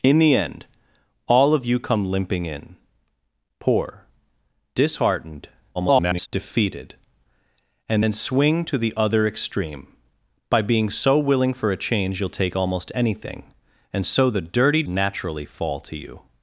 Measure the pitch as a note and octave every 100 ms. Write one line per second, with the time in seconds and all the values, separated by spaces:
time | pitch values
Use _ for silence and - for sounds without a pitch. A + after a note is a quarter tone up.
0 | C3 D#3 D#3 B2 D#2 - - _ _ _
1 | _ _ - B2 C#3 D3+ A#2+ B2 - A2
2 | F#2+ F#2+ F#2 F2+ E2+ D2 D#2 F2+ _ _
3 | _ _ _ _ _ _ - A2 D2+ -
4 | _ _ _ _ _ _ _ - D#3 -
5 | A2+ F#2 D#2+ D2+ - _ _ F2+ F2+ C3+
6 | F2 F2 - F#2 - - G2+ C#2+ C2 -
7 | _ _ _ _ _ _ _ _ - A2
8 | A2 G#2+ - B2+ D3 E3 E3+ B2+ A2+ A2+
9 | G#2+ A2 G#2+ G2+ - - D#2+ C#2+ C2+ _
10 | _ _ _ _ _ A#2 G#2+ A2+ G#2+ -
11 | C3+ D3 C#3+ C3 C3 B2+ G#2+ F#2 - A2
12 | F#2+ F#2+ F#2+ - F#2 F#2+ F#2 F2+ - -
13 | A#2 G#2 - - - _ _ _ _ G2+
14 | F#2 - C3 G#2 E2 A#2+ C#3 D#3 D3 F#2
15 | G2 - F2+ D#2 D2 - E2 D2 - D#2
16 | D2 C2 _ _